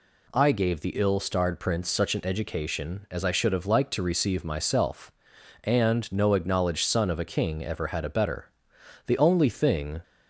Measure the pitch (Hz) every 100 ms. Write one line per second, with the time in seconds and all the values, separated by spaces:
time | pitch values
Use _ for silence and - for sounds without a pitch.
0 | _ _ _ 120 147 104 92 82 90 -
1 | 101 98 - 95 90 87 - 87 90 -
2 | 101 107 95 95 107 85 76 - 76 98
3 | 98 92 92 90 110 92 92 113 135 -
4 | 90 82 101 92 82 76 - 127 92 -
5 | - _ _ - - - - 123 113 117
6 | - 98 104 98 87 92 90 80 - 117
7 | 101 80 82 - 95 78 - 82 80 87
8 | 78 110 98 69 - _ _ _ - -
9 | - 123 156 180 139 - 147 82 71 78
10 | - _